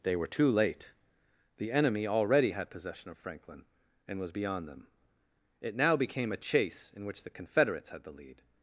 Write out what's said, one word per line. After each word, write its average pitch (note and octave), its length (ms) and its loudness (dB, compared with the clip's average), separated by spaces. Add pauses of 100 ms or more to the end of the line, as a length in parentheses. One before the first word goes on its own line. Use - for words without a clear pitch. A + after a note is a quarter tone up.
They F#2 120 2
were E2+ 120 0
too D3 220 4
late. G#2+ 440 2 (640)
The A2 140 -4
enemy A#2+ 360 2
already A2 440 4
had F2+ 180 -6
possession F2 420 -12
of E2 60 -14
Franklin, D#2 480 -14 (420)
and G2 120 -6
was F2+ 120 -6
beyond F#2+ 380 -4
them. C2+ 200 -16 (760)
It G#2+ 140 -6
now D3+ 220 4
became B2+ 340 -2
a G2 60 -2
chase - 580 0
in G2+ 100 -10
which G2+ 180 -8
the - 60 -14
Confederates F#2+ 600 0
had - 160 -14
the D#2 60 -12
lead. C#2+ 320 -18 (200)